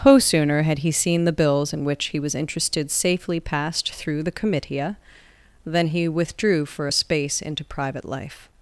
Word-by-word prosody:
Ho 275 0 +10
sooner 150 - +4
had 155 -2 +1
he 165 +2 0
seen 170 +2 +2
the 170 - +4
bills 145 -2 +2
in 150 -2 -4
which 145 0 -1
he 155 - -3
was 145 0 -2
interested 155 +1 -1
safely 180 +1 +1
passed 155 0 -2
through 155 -1 -4
the 180 - -2
Comitia, 170 -2 -3 0.7
than 165 +1 +1
he 170 +1 0
withdrew 170 +1 0
for 145 0 -6
a 140 - -3
space 145 -1 +1
into 155 0 -6
private 140 -2 -7
life. - - -10
155 Hz, 180 wpm, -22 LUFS, 145-170 Hz, 0.7 s, Ho